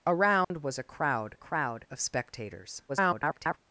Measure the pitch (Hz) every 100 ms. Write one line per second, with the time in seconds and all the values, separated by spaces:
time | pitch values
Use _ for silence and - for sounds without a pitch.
0 | - 175 202 196 180 170 143 131 - -
1 | 147 120 107 - - 165 131 113 - 135
2 | - 127 - - 107 95 92 - - 139
3 | 190 - 156 - 165 - _